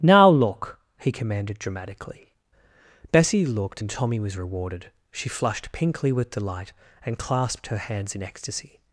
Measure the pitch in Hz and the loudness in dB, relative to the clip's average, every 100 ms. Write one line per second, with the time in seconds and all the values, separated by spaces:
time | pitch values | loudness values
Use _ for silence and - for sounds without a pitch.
0 | 156 202 196 151 113 - - - _ _ | 8 10 10 8 2 -2 -12 -14 _ _
1 | 147 - 113 101 101 104 107 95 95 101 | -4 -4 -4 -4 -6 -6 -8 -8 -12 -16
2 | - - _ _ _ _ _ _ _ _ | -16 -16 _ _ _ _ _ _ _ _
3 | - 165 165 208 156 110 98 - 104 - | 4 4 6 2 0 -2 -4 -6 -8 -2
4 | 120 117 101 95 90 92 90 87 - _ | -2 0 -4 -6 -6 -6 -6 -8 -14 _
5 | _ - - - 120 - - - 165 - | _ -10 -8 -2 -2 -2 -10 -2 -2 0
6 | 139 123 120 - 98 90 95 _ - _ | 0 0 -2 -4 -4 -6 -10 _ -20 _
7 | - 117 - 127 127 - - 107 - 104 | -8 -8 -2 -2 -2 -4 -6 -6 -4 -6
8 | 98 98 95 - - - - _ _ | -6 -8 -10 -12 -12 -12 -14 _ _